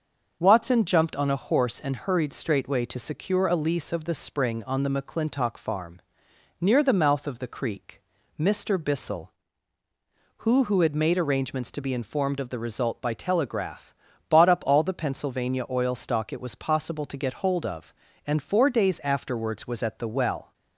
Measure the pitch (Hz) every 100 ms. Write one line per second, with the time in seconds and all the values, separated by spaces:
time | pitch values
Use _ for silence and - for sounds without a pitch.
0 | _ _ _ _ 180 233 - 240 190 170
1 | 160 147 143 139 - 151 123 - 139 127
2 | - 185 147 - - 143 131 131 120 123
3 | - 139 - 185 185 165 156 170 - 170
4 | 160 160 - - 123 113 107 135 139 139
5 | - 170 156 143 120 - - 101 85 87
6 | _ _ _ _ _ _ 180 262 269 202
7 | 151 143 - 120 127 - 127 98 - -
8 | _ _ _ - 165 208 - 190 147 143
9 | - 92 82 _ _ _ _ _ _ _
10 | _ _ _ _ 220 254 202 196 160 151
11 | 156 180 147 135 131 135 123 - 135 127
12 | 113 147 139 139 127 120 117 107 120 -
13 | 120 120 - 180 139 110 87 76 - _
14 | _ _ _ 156 175 175 - 143 156 180
15 | 147 135 139 127 123 131 120 127 127 127
16 | - 117 110 135 123 - - 156 - 156
17 | 147 139 131 - 190 180 117 82 - _
18 | _ _ - 151 - 208 269 240 190 180
19 | 143 143 - 120 113 107 - 120 117 _
20 | 113 120 120 85 - _ _